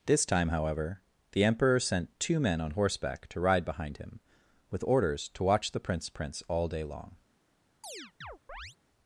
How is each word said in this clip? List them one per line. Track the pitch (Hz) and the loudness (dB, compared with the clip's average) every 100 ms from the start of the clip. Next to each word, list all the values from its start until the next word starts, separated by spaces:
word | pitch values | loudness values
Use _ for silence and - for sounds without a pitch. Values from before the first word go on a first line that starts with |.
| - | 2
This | 151 | 2
time, | - 90 85 | 4 2 4
however, | 80 78 78 78 95 _ _ _ | 2 0 -2 -4 -6 _ _ _
the | 95 | 2
emperor | 104 113 135 127 | 4 4 4 4
sent | - 92 85 _ | 2 0 -2 _
two | - 165 | 0 2
men | 123 80 | 4 2
on | 78 | 0
horseback | 82 101 - 69 65 - | 2 0 0 -6 -6 -10
to | 85 | 0
ride | 90 92 | 4 4
behind | 82 - 76 71 | 2 -6 -8 -8
him, | - - _ _ _ _ _ | -12 -14 _ _ _ _ _
with | 98 - | -6 2
orders | 131 90 71 - | 2 2 0 -8
to | - | -2
watch | 92 107 - | 2 2 0
the | 117 | -6
prince | - 85 - | -4 -4 -6
prince | - 73 - - | -8 -8 -8 -4
all | 85 85 | -2 -2
day | 80 | -4
long. | 76 73 - - _ _ _ _ _ _ - 466 233 _ - 480 - - - - _ _ | -6 -10 -14 -20 _ _ _ _ _ _ -16 -14 -16 _ -18 -18 -16 -14 -14 -18 _ _